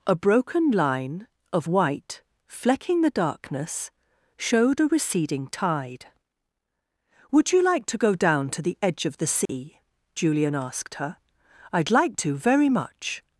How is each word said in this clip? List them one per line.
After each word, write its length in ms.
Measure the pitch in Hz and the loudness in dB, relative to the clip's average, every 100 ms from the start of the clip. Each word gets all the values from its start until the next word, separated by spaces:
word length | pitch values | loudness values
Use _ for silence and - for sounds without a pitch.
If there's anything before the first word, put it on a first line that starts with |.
| - | 0
A 80 | |
broken 560 | 170 202 226 - 339 320 | 0 2 2 2 0 2
line 560 | 208 147 131 131 170 220 _ _ | 2 0 -2 -6 -10 -14 _ _
of 160 | 175 165 | -4 0
white, 560 | 185 160 143 - - _ _ _ | 2 2 -2 -10 -18 _ _ _
flecking 540 | - 233 269 - 349 | -4 0 0 0 2
the 100 | 320 | 2
darkness, 800 | - 160 - - 135 156 - - _ _ _ _ _ | 2 -2 -4 -8 -8 -6 -8 -12 _ _ _ _ _
showed 420 | - 233 240 277 | 0 2 4 2
a 80 | 302 | 2
receding 640 | 320 - 185 151 139 135 | 2 0 -2 -2 -4 -6
tide." 580 | - 185 156 127 123 - _ _ _ _ _ _ _ _ _ _ _ _ | -4 -2 -2 -4 -14 -20 _ _ _ _ _ _ _ _ _ _ _ _
Would 220 | 294 294 | 2 4
you 80 | 370 | 4
like 220 | 359 359 - | 4 0 -2
to 100 | 220 | 0
go 180 | 226 | 0
down 340 | 190 180 151 139 | 4 4 2 0
to 120 | - | -4
the 160 | 175 - | -4 0
edge 240 | 196 156 | -2 0
of 120 | 156 - | -6 -4
the 100 | 160 | -4
sea?" 540 | - - 131 143 _ _ _ _ | -2 -4 -6 -12 _ _ _ _
Julian 400 | - 165 151 147 | -2 0 2 0
asked 400 | 147 127 - - | -2 -6 -10 -12
her." 220 | - 143 - _ _ _ _ - | -8 -8 -10 _ _ _ _ -4
I'd 200 | 175 156 | -2 2
like 280 | 240 330 202 | 4 2 -2
to 180 | 151 143 | -4 0
very 340 | 240 277 285 | 2 4 4
much." 540 | 226 123 _ - - _ | 2 -2 _ -10 -10 _